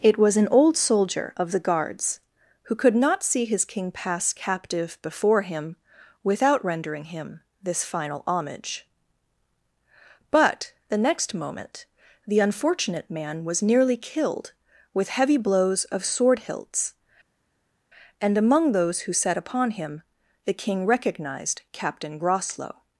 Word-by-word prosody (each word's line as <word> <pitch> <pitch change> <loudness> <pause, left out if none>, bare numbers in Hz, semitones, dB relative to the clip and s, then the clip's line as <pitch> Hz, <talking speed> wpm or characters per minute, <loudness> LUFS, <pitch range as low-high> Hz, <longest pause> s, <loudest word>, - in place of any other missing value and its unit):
It 220 0 +6
was 210 -1 +5
an 210 -1 +5
old 310 +5 +7
soldier 205 -10 +2
of 180 -1 -3
the 190 - +1
guards 165 -3 -1 0.4
who 230 - -4
could 250 0 +4
not 310 +11 +3
see 250 -5 +2
his 205 -4 +1
king 185 -4 -7
pass 180 0 -1
captive 175 -3 -4
before 210 +6 +2
him 165 -3 -8 0.5
without 260 +5 +3
rendering 160 -4 -5
him 160 -1 -12 0.2
this 175 -3 -1
final 150 -5 -6
homage. 175 -5 -4 1.4
But 385 +11 +4 0.2
the 210 - 0
next 280 +10 +1
moment 480 - -9 0.4
the 210 0 +3
unfortunate 205 - 0
man 155 0 -7
was 170 +2 -1
nearly 250 +4 +4
killed 285 +6 -4 0.4
with 195 0 -1
heavy 270 +3 +3
blows 190 -4 +2
of 195 -1 -5
sword 250 +4 +3
hilts, - - -4 1.3
and 205 0 +1
among 280 +8 +5
those 175 -3 +1
who 180 - -6
set 175 -1 +2
upon 255 -2 -2
him 155 -6 -9 0.4
the 195 - 0
king 190 0 -3
recognized 190 - -1
Captain 155 -1 -7
Groslow. 180 +3 -2
195 Hz, 135 wpm, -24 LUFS, 175-240 Hz, 1.4 s, old